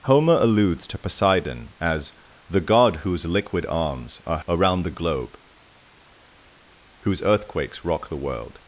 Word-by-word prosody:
Homer 150 +5 +6
alludes 105 -6 +3
to - - -6
Poseidon 90 -11 +1
as 80 -2 -2 0.4
"The 95 - +2
god 110 +6 +5
whose 90 -4 -3
liquid 95 0 -1
arms 75 -7 -4
are 80 -1 -2
Around 90 +1 +2
the 90 - -4
globe, - - -4 1.6
whose 95 -2 -2
earthquakes 105 0 -1
rock - - -3
the - - -6
world." 70 -2 -7
90 Hz, 130 wpm, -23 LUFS, 80-105 Hz, 1.6 s, Homer